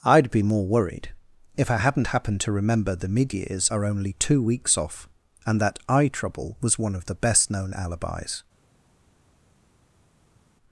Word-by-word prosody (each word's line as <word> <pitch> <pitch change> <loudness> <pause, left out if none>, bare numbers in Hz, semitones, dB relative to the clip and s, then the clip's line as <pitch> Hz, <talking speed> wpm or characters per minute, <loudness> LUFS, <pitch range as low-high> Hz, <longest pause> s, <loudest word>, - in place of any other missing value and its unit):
I'd 155 -5 +7
be 110 -3 +2
more 105 -1 +1
worried, 105 -2 -1 0.5
if - - 0
I - - +2
hadn't - - +2
happened 100 -2 -2
to 110 - 0
remember 100 -1 0
the 95 +2 -7
mid 125 +6 0
years 95 -1 0
are 105 -2 0
only 100 -1 -3
two 145 -4 +3
weeks 115 +2 +3
off, - - -7 0.4
and 110 -1 +1
that 100 -2 0
eye 140 +2 +5
trouble - - -7
was 115 -2 +3
one 105 -3 -2
of 90 -2 -10
the 100 - -6
best 115 +2 +5
known 95 -1 -5
alibis. 90 -4 -7
105 Hz, 160 wpm, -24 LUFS, 95-115 Hz, 0.5 s, I'd